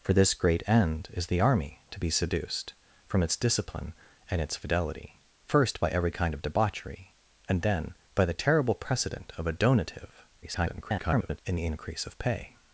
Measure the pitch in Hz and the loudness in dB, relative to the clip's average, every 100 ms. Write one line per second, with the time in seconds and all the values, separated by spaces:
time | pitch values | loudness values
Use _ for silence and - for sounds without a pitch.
0 | - 95 95 - 87 82 - 113 87 80 | 4 6 6 4 2 2 4 4 4 0
1 | - - 82 87 113 120 73 - _ - | -4 -6 -2 2 4 2 -2 -12 _ -6
2 | 85 - 82 85 - - - - _ _ | -2 0 0 -2 -4 -8 -10 -18 _ _
3 | _ 98 87 - 120 - - 76 73 - | _ 0 2 0 0 0 -4 -10 -10 -14
4 | - _ - 90 76 - - 85 80 - | -20 _ -6 -4 -4 -6 -2 0 0 -6
5 | - - _ _ - 147 123 - 80 87 | -14 -20 _ _ 0 2 2 0 0 0
6 | 87 - 87 73 73 95 107 - 69 80 | -2 0 -2 -2 -2 0 0 -2 -12 -14
7 | - _ _ _ - 92 104 90 78 - | -18 _ _ _ -2 0 2 0 -4 -12
8 | _ - 87 - - 160 123 104 - 127 | _ 0 0 2 2 2 2 -2 -2 -4
9 | - - - - 82 80 113 127 78 - | -2 -6 -12 -4 -4 2 4 4 2 -8
10 | - - - _ - - 85 - - 101 | -18 -20 -20 _ -10 -2 -2 -2 -6 -4
11 | - 82 - - - 87 82 78 - - | 2 0 0 -6 -2 -2 -2 -4 -8 -10
12 | - - 127 104 - - _ | -10 -4 -4 -4 -8 -20 _